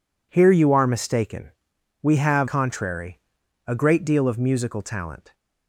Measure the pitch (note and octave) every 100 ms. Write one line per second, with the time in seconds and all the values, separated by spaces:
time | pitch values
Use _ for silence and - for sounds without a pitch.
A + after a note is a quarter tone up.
0 | _ _ _ F3 F#3 F3+ D3+ C#3 C3 A#2+
1 | - B2 G#2+ E2 - _ _ _ _ _
2 | D3 D3+ D3 C#3+ C3 C#3+ C3 - F#2+ E2+
3 | F2 - _ _ _ _ - A#2+ D3 E3
4 | D3 D3 C3 A#2 B2+ C3 A#2 G#2+ - G#2
5 | E2+ B1+ _ _ _ _